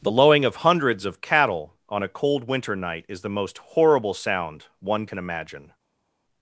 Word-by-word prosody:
The - - +1
lowing 140 +5 +7
of - - 0
hundreds 140 - +2
of 95 -4 -8
cattle 75 +3 +2
on 105 -1 -4
a 100 - -3
cold 140 +6 -2
winter 130 -4 -3
night 85 -3 -7
is 95 -4 -12
the 110 - -7
most 100 -2 -6
horrible 155 -12 +3
sound 80 -5 -4
one 105 +2 -3
can 100 - -11
imagine. 85 -3 -10
100 Hz, 180 wpm, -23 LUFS, 90-130 Hz, -, lowing